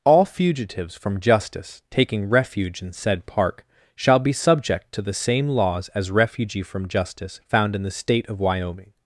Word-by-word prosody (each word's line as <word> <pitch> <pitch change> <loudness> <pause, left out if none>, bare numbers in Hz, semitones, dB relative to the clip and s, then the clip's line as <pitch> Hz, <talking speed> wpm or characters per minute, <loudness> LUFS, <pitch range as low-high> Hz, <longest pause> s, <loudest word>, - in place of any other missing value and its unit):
All 160 +7 +8
fugitives 120 - -3
from 100 -2 -5
justice 110 +1 +1
taking 110 -6 +1
refuge 100 -7 +1
in 90 -1 -10
said 95 -1 -3
Park - - -2 0.3
shall 130 - +6
be 140 +2 +1
subject 160 -2 +2
to - - -4
the 100 0 -5
same 120 +7 +1
laws 95 -9 0
as 100 -2 -4
refugee 110 -1 +1
from 95 0 -8
justice 95 +1 -5
found 105 -2 +2
in 100 - -4
the 95 - -5
State 115 +4 -1
of 110 -3 -8
Wyoming. 95 +1 -3
105 Hz, 170 wpm, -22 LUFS, 95-120 Hz, 0.3 s, All